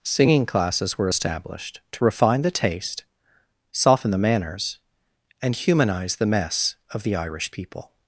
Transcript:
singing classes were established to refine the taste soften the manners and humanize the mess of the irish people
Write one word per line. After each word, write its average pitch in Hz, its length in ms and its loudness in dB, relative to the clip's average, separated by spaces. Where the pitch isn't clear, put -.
singing 143 420 4
classes 92 520 -2
were 95 120 0
established - 720 -4
to - 140 0
refine 117 360 4
the 175 100 0
taste - 520 -4
soften 131 400 4
the 95 60 0
manners 98 640 -2
and 123 140 -2
humanize 104 600 0
the 110 100 0
mess 104 500 -2
of 107 120 -6
the 104 120 -2
irish 82 360 -6
people - 400 -12